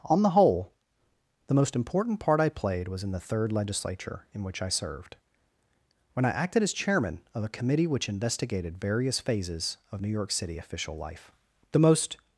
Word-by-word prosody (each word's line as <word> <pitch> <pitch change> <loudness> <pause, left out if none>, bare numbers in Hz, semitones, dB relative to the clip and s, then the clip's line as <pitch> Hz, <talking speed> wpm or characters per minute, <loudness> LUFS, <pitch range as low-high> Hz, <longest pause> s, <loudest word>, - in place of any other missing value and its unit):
On 160 +6 +5
the 205 - +5
whole, 100 - +5 0.7
the - - -1
most 140 0 +4
important 195 - -1
part 155 -1 +4
I 155 - +4
played 95 -10 -4
was 95 +1 -7
in 100 - -4
the 90 - -4
third 110 +5 -2
Legislature 100 -3 -4
in 105 - -7
which 95 -1 -7
I 95 - -4
served, 95 - -3 1.0
when 125 - +1
I 125 - +3
acted 180 - +1
as 200 -2 +2
chairman 200 -2 0
of 115 - -5
a 110 - -4
committee 145 +9 +1
which 135 -8 -1
investigated 100 -5 -3
various 120 +5 0
phases 90 -8 -3
of 105 -3 -9
New 100 - -4
York 105 -1 -3
City 85 -4 -2
official 85 -1 -7
life. 80 +2 -12 0.4
The 155 - +6
most 160 0 +5
110 Hz, 185 wpm, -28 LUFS, 95-155 Hz, 1.0 s, The